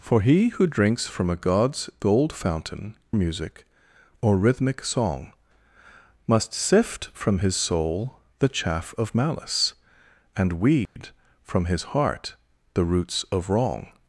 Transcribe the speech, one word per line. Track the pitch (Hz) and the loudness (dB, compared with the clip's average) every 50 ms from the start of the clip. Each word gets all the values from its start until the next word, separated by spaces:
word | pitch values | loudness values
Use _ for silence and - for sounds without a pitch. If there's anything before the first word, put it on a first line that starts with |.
For | - - 123 110 | 0 2 2 4
he | 92 123 151 185 226 240 | 6 6 4 6 4 2
who | - - 190 | 2 2 0
drinks | 170 - - 104 104 117 - - | 2 4 2 2 4 2 0 -4
from | - - - 95 87 | -10 -4 -2 0 0
a | 87 | 0
god's | 85 - 90 90 101 117 135 147 - - - _ _ | 0 0 2 2 4 2 0 -2 -6 -12 -12 _ _
gold | - 101 101 120 147 160 - | 2 4 4 4 2 0 -4
fountain | - - 92 82 80 80 - - - - 104 - _ _ _ - | -4 -4 -2 -2 -2 -6 -8 -10 -10 -10 -12 -14 _ _ _ 0
Music | 104 90 82 80 - 82 - _ - _ _ _ _ _ _ _ - _ _ _ _ | 0 0 0 -2 -4 -8 -10 _ -18 _ _ _ _ _ _ _ -20 _ _ _ _
or | - 107 101 95 | 2 2 4 4
rhythmic | 95 120 131 - 131 131 131 - - | 4 2 2 2 0 -2 -2 -4 -8
song | - - 127 117 92 71 65 - - _ _ _ _ _ _ _ _ _ _ _ - - - - _ _ _ _ - | -4 -2 0 0 0 -2 -6 -10 -16 _ _ _ _ _ _ _ _ _ _ _ -20 -20 -20 -20 _ _ _ _ 2
Must | 113 110 - - - | 2 2 2 -2 -6
sift | - - - 185 208 233 - - - - - | -6 0 4 4 4 4 2 -6 -12 -14 -14
from | _ - - - 101 | _ -4 -2 0 0
his | 90 101 95 92 | 2 0 0 0
soul | - - - 87 82 80 80 82 95 117 131 - _ _ _ _ _ | -2 -2 -2 0 0 0 -2 -2 -4 -6 -8 -12 _ _ _ _ _
the | 139 131 | -2 0
chaff | - - - 95 82 82 82 - - | 0 -2 -4 -2 -2 -4 -6 -8 -6
of | - 113 - - | -6 -6 -2 0
malice, | 113 131 160 135 - - - - - - - - _ _ _ _ _ _ _ _ _ _ _ _ | -2 0 0 -4 -6 -8 -8 -4 -2 -2 -4 -4 _ _ _ _ _ _ _ _ _ _ _ _
And | - 95 90 87 | 0 0 0 0
weed | 82 95 135 165 143 98 - _ - - - - _ _ _ _ _ _ | 2 2 4 4 2 0 -4 _ -18 -20 -20 -20 _ _ _ _ _ _
from | - - 95 85 | -4 -2 -2 0
his | 87 90 82 - - - | 0 -2 -2 -4 -4 -2
heart | 139 147 98 - - - - - _ _ _ _ _ _ _ _ | 0 0 0 -2 -6 -12 -16 -16 _ _ _ _ _ _ _ _
the | 98 90 | 0 0
roots | 85 87 90 85 - - - - _ | 2 2 0 0 -2 -6 -8 -6 _
of | 101 92 85 - | -4 -4 -2 0
wrong. | 98 110 131 107 65 53 - - _ _ _ | 0 0 0 -2 -4 -8 -12 -16 _ _ _